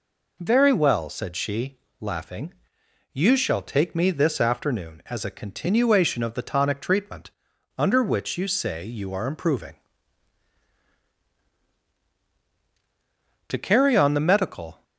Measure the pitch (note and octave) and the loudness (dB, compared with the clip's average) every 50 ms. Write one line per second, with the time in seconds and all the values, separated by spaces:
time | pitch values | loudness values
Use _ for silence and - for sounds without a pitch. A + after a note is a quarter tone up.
0 | _ _ _ _ _ _ _ _ F3 E3+ A#3 C4 C#4+ C#4+ C4 E3+ D3+ C#3+ A2+ F2 | _ _ _ _ _ _ _ _ -2 2 4 4 4 4 4 4 4 4 4 2
1 | D#2+ D#2 - - - F2+ E2 - - - G2+ A2+ B2+ C3+ C3+ _ _ _ _ _ | 0 -6 -6 -6 -6 -6 -6 -6 -6 -4 -2 -2 -2 -4 -8 _ _ _ _ _
2 | A2 G#2 F2+ E2+ - - F2+ F#2+ C3 F3 - _ _ _ _ _ _ _ _ _ | -6 -4 -4 -4 -6 -8 -8 -8 -8 -10 -12 _ _ _ _ _ _ _ _ _
3 | _ _ _ C3 D#3 G#3+ C4+ C4 - - B2+ G2+ F#2 - - C#3 E3+ F3 - E3 | _ _ _ 0 2 4 4 2 2 0 -2 -2 -2 0 0 0 0 2 0 0
4 | F3 F#3+ E3+ C#3 C#3+ E3 - - B2 A#2 B2 - - D3+ B2+ G2+ E2+ E2 D#2+ E2 | 0 0 2 2 0 0 2 2 0 0 0 0 -2 -4 -2 -2 -6 -8 -14 -18
5 | _ - B2 A2+ - G2+ - - - G2+ - - - F3+ G#3 A#3 A#3+ A#3 G#3+ G3 | _ -8 -8 -6 -6 -8 -8 -8 -10 -10 -10 -6 -4 0 2 2 4 4 4 4
6 | F3 - - A#2+ A#2 A#2 A2+ C3 - - - C#3 C#3 C#3+ C#3 C#3 - - F#3 G#3 | 2 0 0 -2 -4 -2 -4 -6 -6 -2 0 0 0 0 -2 -4 -2 -2 -2 -2
7 | G3 _ F2+ D#2+ - - _ _ _ _ _ _ _ _ _ - C#3 F#3 A3+ C4 | -2 _ -16 -16 -16 -20 _ _ _ _ _ _ _ _ _ -2 0 2 2 2
8 | B3 F#3 B2 G2+ - - - - F#3+ G3 - - - G#2 E2 D#2+ F2+ A2 A#2+ G#2+ | 2 2 0 -2 -2 -4 -6 -6 -4 -4 -4 -4 -4 -4 -6 -6 -8 -8 -6 -6
9 | G2 F#2+ F#2 F#2+ G#2+ C3 D#3 - - E3+ D3 G#2+ E2 D2 - _ _ _ _ _ | -6 -4 -4 -4 -4 -4 -6 -2 -2 -2 -2 -2 -4 -12 -16 _ _ _ _ _
10 | _ _ _ _ _ _ _ _ _ _ _ _ _ _ _ _ _ _ _ _ | _ _ _ _ _ _ _ _ _ _ _ _ _ _ _ _ _ _ _ _
11 | _ _ _ _ _ _ _ _ _ _ _ _ _ _ _ _ _ _ _ _ | _ _ _ _ _ _ _ _ _ _ _ _ _ _ _ _ _ _ _ _
12 | _ _ _ _ _ _ _ _ _ _ _ _ _ _ _ _ _ _ _ _ | _ _ _ _ _ _ _ _ _ _ _ _ _ _ _ _ _ _ _ _
13 | _ _ _ _ _ _ _ _ _ _ - A#2+ - - F#3+ B3 C#4 C#4 C4 G3 | _ _ _ _ _ _ _ _ _ _ -6 -6 2 2 4 4 4 4 4 4
14 | D3 C#3+ D3 D3 D3+ E3+ F#3+ G#3 F#3 - - - E2+ E2 - _ _ _ _ | 4 4 2 2 4 4 4 2 2 -4 -6 -10 -10 -10 -12 _ _ _ _